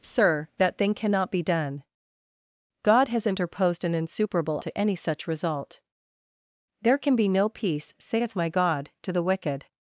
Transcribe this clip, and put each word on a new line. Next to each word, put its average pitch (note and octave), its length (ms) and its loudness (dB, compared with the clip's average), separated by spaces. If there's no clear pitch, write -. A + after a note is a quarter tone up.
Sir, D#3+ 560 2
that F#3 200 0
thing G3+ 160 0
cannot G3+ 380 0
be F3 120 0
done. D3 400 -2
God B3 260 6
has A#3 180 0
interposed F#3 560 0
an E3+ 100 0
insuperable E3 640 -2
to - 180 -8
any G3+ 180 0
such - 320 -4
result.' D#3 540 -4
There C4 180 2
can C#4 160 2
be G#3+ 140 2
no F#3+ 200 2
peace, D#3 500 -4
saith A3+ 360 -4
my E3+ 140 0
God, D#3+ 420 0
to F3+ 100 -6
the F3 100 0
wicked.' E3+ 440 -2